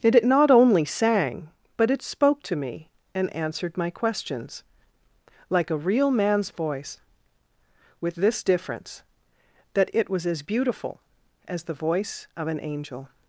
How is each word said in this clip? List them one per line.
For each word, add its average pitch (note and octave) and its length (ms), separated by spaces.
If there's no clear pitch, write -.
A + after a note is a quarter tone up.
And A3+ 120
it A#3 100
not C4+ 260
only A#3 360
sang, D#3+ 640
but A3+ 160
it C4+ 100
spoke C#4+ 420
to - 120
me C#3 340
and F#3+ 220
answered D#3+ 420
my E3+ 120
questions, - 760
like F3 200
a D#3+ 80
real A3 340
man's G#3 400
voice, D3 500
with E3+ 180
this G3+ 280
difference, - 580
that G3 200
it - 160
was F3+ 180
as D#3+ 160
beautiful A3 600
as F3 180
the D#3+ 100
voice E3 600
of D#3 140
an D#3 120
angel. C#3+ 480